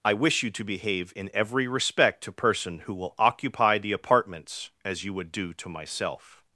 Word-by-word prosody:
I 105 - +5
wish 155 +8 +3
you - - -2
to 110 - -7
behave 95 -3 -3
in 100 0 -9
every 125 +5 +1
respect 130 0 +3
to - - -9
person 85 -3 0
who 105 - -9
will 90 -1 -8
occupy 105 0 +4
the 105 0 -4
apartments - - 0
as 90 -2 -4
you 100 0 -6
would 90 -4 -8
do 90 -2 -5
to 90 - -12
myself. 80 -4 -7
100 Hz, 190 wpm, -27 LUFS, 90-105 Hz, -, I